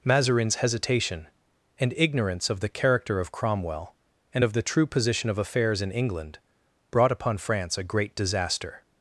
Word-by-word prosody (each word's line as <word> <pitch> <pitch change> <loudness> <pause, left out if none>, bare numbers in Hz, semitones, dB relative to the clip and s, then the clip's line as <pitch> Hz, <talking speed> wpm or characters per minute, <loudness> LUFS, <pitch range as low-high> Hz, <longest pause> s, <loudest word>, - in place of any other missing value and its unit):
Mazarin's 125 -4 +4
hesitation, 115 - 0 0.5
and 125 -1 +1
ignorance 120 - +2
of 110 -4 -3
the 105 - -3
character 115 -3 +1
of 90 -2 -5
Cromwell, 85 -8 -4 0.4
and 125 -1 +4
of 115 -3 +4
the 115 -1 0
true 160 -1 +2
position 120 -4 0
of 105 -1 -2
affairs 110 0 0
in 100 -1 -4
England, 90 -10 -4 0.5
brought 125 +1 +5
upon 120 -3 -1
France 95 -4 -2
a 95 - -5
great 105 +2 -2
disaster. 100 -4 -2
110 Hz, 160 wpm, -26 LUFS, 95-125 Hz, 0.5 s, brought